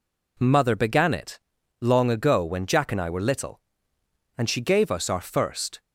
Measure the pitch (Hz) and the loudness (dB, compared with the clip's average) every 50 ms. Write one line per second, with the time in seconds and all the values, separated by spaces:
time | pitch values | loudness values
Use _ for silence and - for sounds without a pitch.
0 | _ _ _ _ _ _ _ - 123 127 139 143 131 123 110 95 120 110 - 143 | _ _ _ _ _ _ _ 0 2 4 4 4 4 2 0 0 0 2 2 2
1 | 165 175 117 76 - - - - _ _ _ _ _ _ _ _ 117 120 123 123 | 2 2 0 -4 -6 -12 -18 -20 _ _ _ _ _ _ _ _ 2 4 4 4
2 | 123 123 117 110 - 147 135 - 87 80 90 90 95 90 - 156 139 - 113 98 | 4 2 0 0 2 2 2 2 0 -2 -4 -4 -2 0 0 0 0 0 -4 -4
3 | 87 85 85 92 98 123 135 - - - 55 _ _ _ _ _ _ _ _ _ | -2 -2 -4 -2 -2 -2 -2 -2 -6 -12 -14 _ _ _ _ _ _ _ _ _
4 | _ _ _ _ _ _ _ - 117 - - 127 120 - 185 208 214 - 98 85 | _ _ _ _ _ _ _ -6 -4 -4 -4 -4 0 2 2 2 2 0 -2 -4
5 | - - 98 90 - - - 147 113 - - - - - - - _ _ | -2 -4 -4 -4 -4 -4 -2 -2 -2 -2 -4 -8 -10 -10 -10 -16 _ _